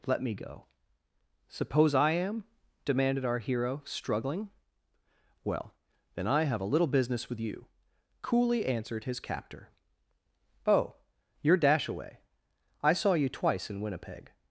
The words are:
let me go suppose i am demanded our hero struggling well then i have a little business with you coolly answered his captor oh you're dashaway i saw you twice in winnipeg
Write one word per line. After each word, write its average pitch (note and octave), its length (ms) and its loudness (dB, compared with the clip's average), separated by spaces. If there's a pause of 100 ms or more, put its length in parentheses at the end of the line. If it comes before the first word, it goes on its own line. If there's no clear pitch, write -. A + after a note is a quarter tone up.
let B2+ 160 0
me A#2+ 100 -2
go - 320 -10 (800)
suppose C#3+ 460 2
i C#3+ 180 4
am G3 340 -2 (400)
demanded C3+ 380 2
our A#2+ 140 0
hero B2 480 -2
struggling C#3 640 -4 (920)
well - 320 -4 (400)
then F#2 100 -4
i C#3+ 200 2
have A#2+ 160 0
a G2 100 -2
little D#3+ 160 4
business B2+ 420 0
with A2 100 -6
you - 280 -6 (560)
coolly A#3+ 420 0
answered A2+ 380 -2
his B2+ 160 -4
captor - 500 -8 (960)
oh G3 300 2 (460)
you're D#3+ 160 4
dashaway C#3 600 0 (640)
i D3+ 120 4
saw F#3+ 200 2
you D3 160 2
twice C3 400 -2
in G2 100 -6
winnipeg F#2+ 520 -8 (180)